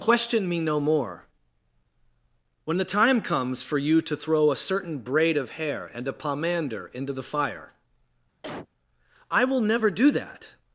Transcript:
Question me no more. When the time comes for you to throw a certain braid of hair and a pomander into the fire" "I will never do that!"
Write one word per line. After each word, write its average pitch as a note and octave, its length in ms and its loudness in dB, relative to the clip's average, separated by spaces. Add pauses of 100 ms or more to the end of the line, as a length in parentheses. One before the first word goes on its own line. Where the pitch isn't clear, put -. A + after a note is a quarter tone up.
Question A3 480 2
me F3 100 -2
no D#3 200 0
more. C#3+ 480 -2 (1400)
When E3 120 -2
the F#3+ 140 -2
time A3+ 300 4
comes C3 400 -2
for - 160 -2
you D3+ 240 4
to D#3+ 140 -2
throw D#3 340 2
a C#3 60 2
certain E3+ 420 -2
braid D3 400 2
of C3 140 -4
hair A#2+ 420 -6
and B2 140 -6
a C3 60 -4
pomander D3 800 -4
into C3+ 220 -8
the C3 160 -8
fire" A2+ 440 -4 (1600)
"I G3 140 4
will C4 160 2
never A3 300 2
do A#3+ 220 4
that!" A2 420 -8 (200)